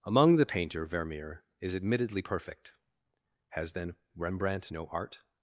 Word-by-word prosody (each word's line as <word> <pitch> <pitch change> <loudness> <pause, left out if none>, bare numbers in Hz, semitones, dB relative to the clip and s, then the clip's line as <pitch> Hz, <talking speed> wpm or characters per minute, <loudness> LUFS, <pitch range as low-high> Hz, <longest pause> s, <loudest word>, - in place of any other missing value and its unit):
Among 145 +10 +9
the 145 - +7
painter 85 -3 -2
Vermeer 80 -3 -5 0.2
is 95 0 -3
admittedly 105 0 +1
perfect; - - -6 0.8
has 80 0 -3
then 85 -1 -6 0.2
Rembrandt 95 +2 -2
no 80 0 -7
art? - - -7
90 Hz, 135 wpm, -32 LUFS, 80-100 Hz, 0.8 s, Among